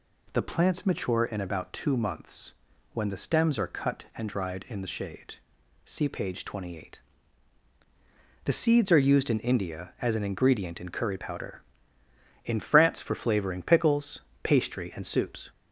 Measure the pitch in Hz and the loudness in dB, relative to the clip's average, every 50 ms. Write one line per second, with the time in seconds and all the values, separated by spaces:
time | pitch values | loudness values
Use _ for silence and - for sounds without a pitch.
0 | _ _ _ _ _ - - 123 - - - - 175 190 180 - - 196 170 - | _ _ _ _ _ -2 -2 -2 -2 0 0 2 2 2 2 2 0 0 0 0
1 | - - 117 113 117 - 110 101 98 92 101 95 92 - - - - 147 139 120 | 0 0 2 2 2 0 0 -4 -2 -2 -2 -4 -4 -6 -12 -4 0 0 0 2
2 | 113 95 82 - - - - - - - _ _ _ _ _ _ _ _ _ 113 | 0 -2 -4 -6 -10 -12 -12 -12 -12 -14 _ _ _ _ _ _ _ _ _ -4
3 | 107 104 98 92 - - 165 160 165 160 139 120 95 - - - - 127 - - | -2 -2 -2 -4 -2 2 2 4 4 4 2 0 -2 -4 -4 -4 -4 -4 -4 -4
4 | - - _ - 113 104 - 101 92 92 92 95 - - 117 98 95 92 - - | -14 -16 _ -6 -6 -4 -2 -4 -4 -2 -4 -8 -8 -6 -6 -6 -6 -6 -6 -6
5 | 101 82 78 - - - - - _ _ _ _ _ _ _ _ _ - - - | -8 -8 -8 -14 -16 -20 -20 -20 _ _ _ _ _ _ _ _ _ -12 -4 -2
6 | 151 139 - - 110 95 90 - - - - 98 92 87 87 80 - - - - | -2 -2 -2 -4 -4 -4 -4 -6 -8 -8 -8 -8 -8 -8 -10 -12 -14 -18 -20 -20
7 | _ _ _ _ _ _ _ _ _ _ _ _ _ _ _ _ _ _ _ _ | _ _ _ _ _ _ _ _ _ _ _ _ _ _ _ _ _ _ _ _
8 | _ _ _ _ _ _ _ _ - - 135 - - 233 226 240 208 - 175 151 | _ _ _ _ _ _ _ _ -2 0 0 2 4 4 4 4 6 6 6 6
9 | 135 139 139 139 135 - 113 110 - 120 127 113 98 85 80 80 90 - _ _ | 6 6 4 4 4 2 -2 -2 0 0 0 2 0 -2 -6 -10 -10 -14 _ _
10 | 127 120 110 110 104 98 98 - 127 135 131 110 95 85 82 - 90 92 - - | -2 -2 0 0 -2 -4 0 4 4 4 4 4 0 -6 -6 -8 -10 -8 -6 -4
11 | 120 107 98 95 - - 87 - - - - - _ _ _ _ _ _ _ _ | -4 -4 -4 -6 -8 -10 -8 -8 -10 -12 -12 -18 _ _ _ _ _ _ _ _
12 | _ _ _ _ _ _ _ _ _ - 113 107 - - - 151 165 165 - - | _ _ _ _ _ _ _ _ _ -2 -2 -2 0 4 6 6 6 6 2 -4
13 | - - 110 - - 120 107 107 98 95 90 92 - - 170 165 - 156 147 147 | -6 -6 -6 -2 0 2 2 2 2 0 -4 -4 4 4 4 6 6 2 0 0
14 | - - - - _ _ _ _ _ - 151 127 - - - 98 87 87 - 110 | -2 -6 -10 -10 _ _ _ _ _ 4 4 4 4 0 -8 -8 -10 -8 -8 -8
15 | 95 - - 135 101 90 - - - - _ _ _ _ | -6 0 0 0 0 -2 -8 -14 -16 -16 _ _ _ _